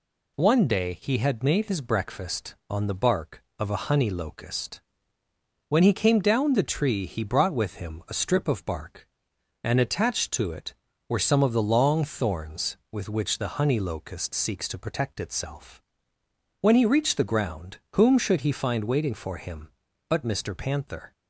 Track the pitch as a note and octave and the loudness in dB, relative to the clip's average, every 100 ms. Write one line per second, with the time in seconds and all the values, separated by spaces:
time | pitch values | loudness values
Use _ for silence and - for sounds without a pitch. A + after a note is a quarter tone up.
0 | _ _ _ - F3+ B3+ D3 G2+ F2+ F2+ | _ _ _ 0 4 4 4 2 0 -4
1 | - B2+ C3+ A#2 C3 F3+ G#3+ F3+ B2 G#2+ | -2 0 0 0 0 0 0 -6 0 -2
2 | F2+ - F2+ - - - _ G2+ G2+ F#2+ | -2 -8 -8 -8 -10 -20 _ -2 -2 2
3 | B2 F#2+ D2+ - _ _ G#2 G#2 - D3 | 2 2 -4 -18 _ _ -4 -4 0 0
4 | A#2 F2+ E2 - F2 - - - _ _ | 2 -2 -6 -10 -10 -8 -8 -14 _ _
5 | _ _ _ _ _ _ _ D3+ F#3 F#3+ | _ _ _ _ _ _ _ 4 4 6
6 | A3 A3+ G3+ A3+ D4 B3 D#3+ - C#3+ G2+ | 4 4 4 2 2 2 0 0 0 0
7 | F#2 - G#2 B2+ F#3 C#3 A2 - E2+ D#2+ | -2 -4 0 2 2 2 -2 -2 -10 -10
8 | - - - F#3 - A#2+ - E2+ D#2+ - | -8 -6 0 0 0 -4 -4 -6 -8 -20
9 | _ _ _ _ _ _ A#2+ B2 B2 - | _ _ _ _ _ _ 0 2 2 2
10 | A#3 - - - G2 D#2+ - _ _ _ | 0 0 -4 -2 -2 -4 -12 _ _ _
11 | _ A#2 - C#3+ C#3 A#2 G#2+ A2+ C#3 D#3+ | _ 0 2 4 4 2 2 4 4 2
12 | D3+ - A#2 E2+ D#2 E2 - - _ G#2+ | -2 -2 -2 -2 -6 -6 -6 -8 _ -8
13 | G2 G#2+ G2+ - G2 - D3 A#2+ F#2 E2 | -4 -4 -2 -4 -4 0 0 2 0 -6
14 | - F2+ - - - G#2 - - - - | -8 -8 -6 -4 -4 -4 -8 -8 -8 -6
15 | C#3 - F2 - D#2 D2+ - - _ _ | -6 -6 -8 -6 -8 -12 -20 -20 _ _
16 | _ _ _ _ _ _ G3+ A#3 A3 D4 | _ _ _ _ _ _ 4 4 6 2
17 | D4+ - G2+ A2 F#2+ D#2 F2+ - _ - | 0 -2 0 0 0 -6 -14 -16 _ 4
18 | A#3 C4 - F3 C#3 - C3 A#2+ G#2 C3+ | 6 6 4 0 0 -2 0 0 0 0
19 | D3+ G#2+ F#2+ F2 - D#2+ D2 _ _ _ | 0 -6 -8 -8 -8 -12 -14 _ _ _
20 | _ D#3+ B2 G2+ - F#2 C3+ C#3+ C#3 - | _ -2 0 -4 -4 -6 -4 -4 -4 -12
21 | - _ | -12 _